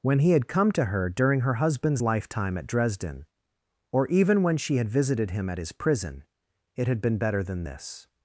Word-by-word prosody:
When 135 +2 +3
he 170 +5 +5
had 145 -8 +3
come 195 +8 +3
to - - +1
her 95 -3 -2
during 130 +8 +2
her 130 +1 +1
husband's 145 -1 0
lifetime 110 -4 -2
at - - -8
Dresden, 95 - -3 0.6
or 130 +1 +2
even 195 +3 +4
when 170 -2 +2
she 145 -1 -1
had 120 -3 0
visited 130 -5 0
him 95 -1 -4
at 90 0 -6
his 80 -2 -7
prison, 90 - -2 0.5
it 125 -1 -2
had 125 -4 0
been 115 -3 0
better 110 -3 -1
than 90 -2 -7
this. 85 - -11
120 Hz, 205 wpm, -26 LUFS, 95-140 Hz, 0.6 s, he